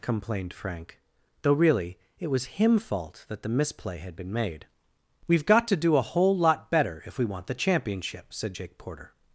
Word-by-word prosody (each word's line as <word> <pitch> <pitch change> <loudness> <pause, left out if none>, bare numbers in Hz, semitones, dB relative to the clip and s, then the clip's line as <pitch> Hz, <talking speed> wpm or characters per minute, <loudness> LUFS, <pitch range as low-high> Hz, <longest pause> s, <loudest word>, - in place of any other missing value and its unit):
complained 105 -5 -4
Frank, 85 -4 -10 0.4
though 145 - +5
really 145 - +3 0.2
it - - -5
was 130 -3 -2
him 225 +2 +5
fault 95 - -7
that 110 -1 -9
the - - -7
misplay 125 - -2
had 85 +1 -12
been 95 +2 -9
made. 105 -9 -4 0.6
"We've 170 -3 +3
got 230 +2 +6
to 200 - +3
do 160 -2 +4
a 120 -5 0
whole 190 +3 +3
lot 165 -3 +2
better 160 -3 +1
if - - -14
we 125 - +2
want 95 -3 -8
the 130 - -2
championship," 115 - -2
said - - -6
Jake - - -11
Porter. - - -14
130 Hz, 195 wpm, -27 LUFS, -, 0.6 s, got